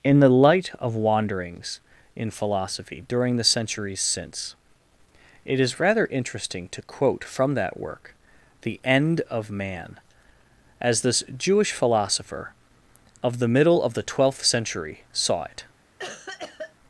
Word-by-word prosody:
In 140 +1 +6
the 135 -1 +8
light 145 +8 +6
of 125 -3 -4
wanderings 105 -5 -2 0.4
in 110 -2 -6
philosophy 100 -1 -5
during 125 0 0
the 115 - -2
centuries 105 -3 +1
since, - - -3 0.9
it 135 - -2
is 130 -1 +1
rather 205 +5 +3
interesting 115 -8 -6
to - - -11
quote - - -2
from 130 +2 -1
that 125 - -4
work - - -13 0.5
the 115 - -6
end 145 +5 +3
of 110 -2 -6
man 95 -4 -9 0.8
as 120 -3 +2
this 120 -2 +2
Jewish 195 +10 +2
philosopher 110 -6 -1 0.7
of 120 -1 -1
the 120 -1 0
middle 150 +8 +5
of - - -1
the - - -3
twelfth 135 -1 0
century 115 -3 0
saw - - 0
it. - - -14
120 Hz, 130 wpm, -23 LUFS, 105-135 Hz, 0.9 s, the